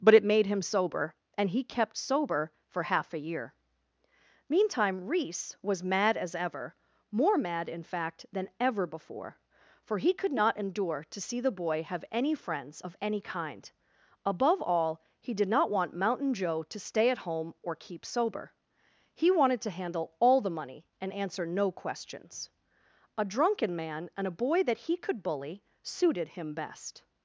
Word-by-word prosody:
But 220 +3 +10
it 220 -1 +12
made 210 0 +5
him 200 -1 +1
sober, 175 -5 0 0.2
and 200 -2 +2
he 250 +7 +1
kept 235 -3 -1
sober 265 - 0 0.2
for 175 -2 -3
half - - +1
a 160 - -4
year. 160 +2 -6 0.9
Meantime 220 - +3
Reese 305 - -2
was 190 -2 -1
mad 195 +4 +4
as 180 - -4
ever, 175 0 -4 0.4
more 325 - +5
mad, 170 - -1
in 170 0 -7
fact, 165 -1 -5
than 190 -1 -4
ever 235 -7 +2
before. 160 -1 -11 0.5
For 215 -2 -2
he 355 - +4
could 390 -1 -2
not 220 -3 +4
endure 185 -7 -2
to 200 - -8
see 240 +6 -3
the 265 +1 +2
boy 165 -4 -2
have 175 0 -6
any 265 +7 +2
friends 165 - -6
of 180 0 -11
any 210 0 -1
kind. - - -7 0.5
Above 270 - +4
all, 165 -2 +1 0.2
he 245 - -6
did 205 -2 +1
not 235 +7 +4
want 185 -4 +1
Mountain 250 +8 +1
Joe 165 -5 -1
to 210 - -10
stay 220 +4 +3
at 255 - +2
home 165 -1 -5
or 170 -2 -4
keep 170 +1 -14
sober. 235 -2 -2 0.6
He 340 +3 +5
wanted 265 - +5
to 215 - -2
handle 170 -3 -4
all 255 +2 +8
the 195 - -2
money 155 -1 -8 0.2
and 190 0 -5
answer 190 -3 -3
no 195 +3 +1
questions. - - -9 0.7
A 215 - +1
drunken 230 - +2
man 160 0 -6
and 195 -1 -2
a 175 -3 -5
boy 320 +10 +3
that 230 -2 +1
he 335 +9 -1
could 240 - -4
bully 155 +6 -4 0.2
suited 285 - +1
him 155 -4 -8
best. 155 -1 -9
195 Hz, 175 wpm, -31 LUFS, 170-240 Hz, 0.9 s, it